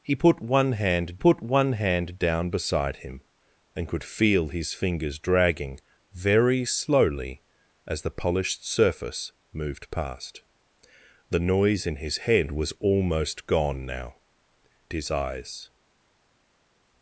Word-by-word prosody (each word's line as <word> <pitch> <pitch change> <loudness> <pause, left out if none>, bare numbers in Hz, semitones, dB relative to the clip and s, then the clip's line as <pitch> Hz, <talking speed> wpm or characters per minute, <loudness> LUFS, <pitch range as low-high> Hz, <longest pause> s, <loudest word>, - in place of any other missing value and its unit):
He 140 - 0
put 170 +5 +5
one 135 +3 +3
hand 90 -4 -1
put 170 - +5
one 135 +3 +2
hand 90 -4 -1
down 85 0 0
beside 70 -4 -1
him, 65 +1 -14 0.5
and - - -6
could - - -5
feel 100 -7 +3
his 80 0 -4
fingers 80 -6 -3
dragging 85 -6 +1 0.3
very 115 +7 +3
slowly 70 - +1 0.4
as - - -5
the - - -3
polished 90 +1 -2
surface - - 0 0.2
moved 75 -3 -8
past. 65 -2 -8 0.9
The 85 - +1
noise 95 +2 +2
in 80 -3 -3
his 75 +1 -3
head - - +2
was 75 0 -3
almost 95 -6 0
gone 70 -4 0
now. 65 -1 -9 0.8
His - - -5
eyes. 70 - -5
90 Hz, 125 wpm, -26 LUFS, 75-105 Hz, 0.9 s, put